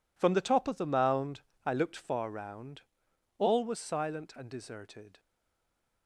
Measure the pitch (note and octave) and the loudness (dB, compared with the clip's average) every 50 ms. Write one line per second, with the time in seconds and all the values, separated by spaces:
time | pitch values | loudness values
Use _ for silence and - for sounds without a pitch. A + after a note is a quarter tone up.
0 | _ _ _ _ - F3+ F#3 F#3+ - - C4 B3+ - C#4 A3 - F3+ D3+ C#3 C3 | _ _ _ _ 4 4 4 4 4 4 2 2 4 0 -4 -4 -2 0 4 4
1 | B2+ C3 C3+ C3+ C#3 C#3+ C#3 - _ _ _ _ _ D3 B2+ C3 D#3 D3+ - - | 6 6 4 2 0 -4 -8 -12 _ _ _ _ _ -2 2 2 0 0 0 -16
2 | - - C#3 A#2+ A2+ A2 G#2+ G#2+ G#2 G#2 G2+ G#2+ A#2+ C#3 D3 - _ _ _ _ | -6 -4 -2 -2 -2 -4 -6 -8 -8 -10 -10 -12 -14 -14 -16 -18 _ _ _ _
3 | _ _ _ _ _ _ _ _ G3 F#3+ A3 A#3+ A#3 A#3 A#3 - - - E3+ D3+ | _ _ _ _ _ _ _ _ 2 4 4 2 0 -2 -6 -6 -4 -4 -2 -2
4 | D3+ D#3 D#3 D#3 D3+ - - - C3 A#2+ B2+ B2 - - A#2 G#2+ G2+ - - A2 | -2 -2 -4 -6 -10 -12 -14 -14 -12 -10 -10 -10 -10 -10 -12 -12 -12 -14 -16 -18
5 | G#2+ G#2 - - _ _ _ _ _ _ _ _ _ _ _ _ _ _ _ _ | -18 -18 -20 -20 _ _ _ _ _ _ _ _ _ _ _ _ _ _ _ _
6 | _ | _